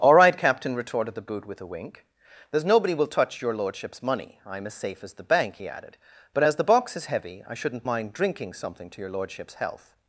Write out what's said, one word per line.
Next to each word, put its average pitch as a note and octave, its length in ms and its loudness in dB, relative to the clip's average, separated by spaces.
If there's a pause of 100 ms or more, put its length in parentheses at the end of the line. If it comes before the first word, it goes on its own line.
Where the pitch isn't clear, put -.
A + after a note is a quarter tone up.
"All C#3+ 140 10
right, F3+ 200 10
captain," C3+ 400 0
retorted A#2 380 -4
the G#2+ 80 -10
boot G2+ 240 -8
with G2+ 160 -12
a F#2+ 60 -10
wink. F2 400 -12 (420)
"There's D#3 160 0
nobody G3 300 4
will D3 100 2
touch - 340 0
your A#2 160 -2
lordship's G#2 460 -6
money. B2 460 -4
I'm G2 180 -10
as G#2 80 -10
safe G2 300 -8
as G2 100 -14
the - 80 -18
bank," A#2+ 360 -4
he G2 120 -12
added; - 300 -14 (360)
"but C#3+ 120 2
as D3+ 140 4
the E3+ 60 -2
box A#3+ 320 4
is E3 120 -10
heavy, F#2+ 400 -6
I A2+ 80 -10
shouldn't B2 320 -6
mind A2+ 280 -2
drinking D#3+ 420 -4
something F2 360 -10
to - 100 -16
your F#2+ 80 -8
lordship's F#2+ 460 -8
health." - 400 -8 (140)